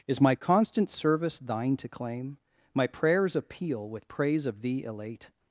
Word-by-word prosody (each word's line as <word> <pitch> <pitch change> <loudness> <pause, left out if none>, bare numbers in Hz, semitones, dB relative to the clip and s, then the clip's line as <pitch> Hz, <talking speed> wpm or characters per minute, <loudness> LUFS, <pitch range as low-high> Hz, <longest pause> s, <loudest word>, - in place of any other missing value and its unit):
Is 135 0 0
my 135 -2 +8
constant 205 - +3
service 155 +1 +1
thine 125 +1 -1
to 120 -2 -10
claim, 125 +4 -8 0.4
My 130 -2 +3
prayer's 170 +6 +2
appeal 140 - -4
with 110 -2 -11
praise 150 0 0
of 110 -5 -5
thee 125 +2 -3
elate? 110 0 -11
135 Hz, 165 wpm, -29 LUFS, 120-155 Hz, 0.4 s, my